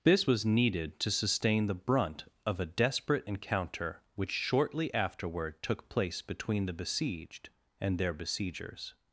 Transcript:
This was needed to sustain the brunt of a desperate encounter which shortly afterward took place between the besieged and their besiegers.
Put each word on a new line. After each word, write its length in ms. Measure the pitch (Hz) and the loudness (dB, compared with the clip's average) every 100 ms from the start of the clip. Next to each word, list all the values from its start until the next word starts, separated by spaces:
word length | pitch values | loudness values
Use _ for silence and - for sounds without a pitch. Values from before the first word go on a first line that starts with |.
This 240 | 156 196 | 6 6
was 200 | - 117 | 6 4
needed 520 | 107 110 120 90 78 - | 4 4 4 2 -4 -2
to 100 | 110 | -2
sustain 560 | - 104 - 113 107 104 | 0 0 2 2 4 2
the 80 | |
brunt 560 | 92 - 131 85 76 - _ | -2 2 2 2 -4 -16 _
of 160 | - 90 | -4 -2
a 40 | |
desperate 600 | 85 - 123 - - 143 - | -4 2 2 2 0 -2 0
encounter 760 | 98 - 101 87 - 85 - _ | -6 -2 -2 -2 -6 -8 -8 _
which 160 | - 95 | -4 -4
shortly 640 | - - 123 151 151 160 | -2 0 2 2 -2 -2
afterward 680 | 113 95 - 90 82 80 76 | 0 -2 -2 -6 -4 -6 -6
took 280 | - 110 _ | -4 -4 _
place 320 | - 92 - | -2 0 -4
between 460 | - 90 - 104 95 | -8 -8 -2 0 0
the 60 | |
besieged 760 | 85 87 - 151 85 78 - - _ _ _ | -4 -6 -2 -2 -4 -10 -16 -18 _ _ _
and 180 | 101 90 | -2 2
their 140 | 92 | 0
besiegers. 800 | 78 82 - 95 76 87 - - - _ | -2 -6 -2 -4 -4 -10 -10 -14 -16 _